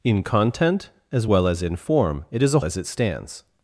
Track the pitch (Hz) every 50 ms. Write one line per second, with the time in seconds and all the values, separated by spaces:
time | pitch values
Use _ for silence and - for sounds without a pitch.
0 | _ 127 107 98 90 - - 104 107 120 - - 170 165 185 196 - - _ _
1 | _ _ - 123 110 107 104 92 90 90 87 87 90 85 87 87 - - 156 151
2 | 110 80 73 71 76 _ - 117 135 139 143 147 - 82 - 92 87 - - -
3 | 120 101 76 57 50 - - - _ _ _ _